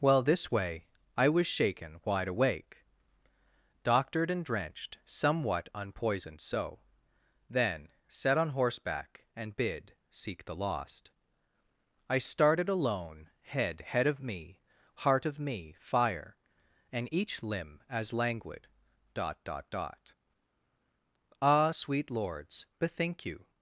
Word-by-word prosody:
Well, 135 Hz, -1 st, +7 dB
this 160 Hz, +7 st, +4 dB
way 85 Hz, -8 st, -1 dB, 0.3 s
I 125 Hz, +3 st, +7 dB
was 175 Hz, +3 st, +4 dB
shaken 85 Hz, -, 0 dB
wide 100 Hz, -3 st, 0 dB
awake, 90 Hz, -, +1 dB, 1.1 s
Doctored 135 Hz, +7 st, +3 dB
and 180 Hz, -1 st, -1 dB
drenched, 105 Hz, -, -4 dB
somewhat 145 Hz, -, +1 dB
unpoisoned 100 Hz, -5 st, -3 dB
so; -, -, -1 dB, 0.7 s
Then, 100 Hz, -12 st, +1 dB, 0.2 s
set 135 Hz, 0 st, +4 dB
on 160 Hz, 0 st, +3 dB
horseback 125 Hz, -3 st, -2 dB
and 110 Hz, -2 st, -8 dB
bid -, -, -2 dB, 0.2 s
seek -, -, -2 dB
the -, -, -8 dB
lost, 100 Hz, +2 st, -5 dB, 1.0 s
I 130 Hz, -, +4 dB
started 150 Hz, +7 st, +5 dB
alone, 95 Hz, -, -1 dB
head -, -, -2 dB
head 125 Hz, +3 st, +2 dB
of 150 Hz, -2 st, +2 dB
me, 105 Hz, -, -8 dB, 0.4 s
heart 135 Hz, +1 st, +3 dB
of 150 Hz, -1 st, -4 dB
me 105 Hz, -, -6 dB
Fire, 120 Hz, -7 st, +1 dB, 0.5 s
and 120 Hz, 0 st, -4 dB
each 190 Hz, -, 0 dB
limb 90 Hz, -10 st, -6 dB
as 115 Hz, -1 st, -1 dB
languid 120 Hz, -2 st, -2 dB, 0.5 s
dot -, -, -4 dB
dot -, -, -8 dB
dot -, -, -7 dB, 1.3 s
ah, 150 Hz, +3 st, +7 dB
sweet 145 Hz, -2 st, 0 dB
lords, 95 Hz, -, -3 dB
Bethink 170 Hz, +1 st, -2 dB
you! -, -, -9 dB
120 Hz, 120 wpm, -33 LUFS, 95-145 Hz, 1.3 s, Well